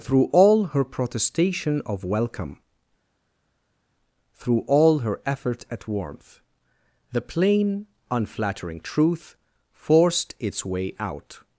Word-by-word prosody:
Through 135 0 +2
all 205 +4 +7
her 140 -1 +2
protestation 145 - -1
of 100 -3 -6
welcome, 105 +6 -4 1.8
through 120 -2 0
all 155 +2 +6
her 110 -5 -3
effort 135 -3 -4
at 115 -2 -10
warmth, 100 -3 -8 0.7
the 120 - -2
plain, 205 - +1 0.2
unflattering 100 -8 -4
truth 160 +1 -1 0.3
forced 170 +3 +3
its 105 -6 -4
way 95 0 -4
out. - - -8
135 Hz, 105 wpm, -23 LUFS, 110-170 Hz, 1.8 s, all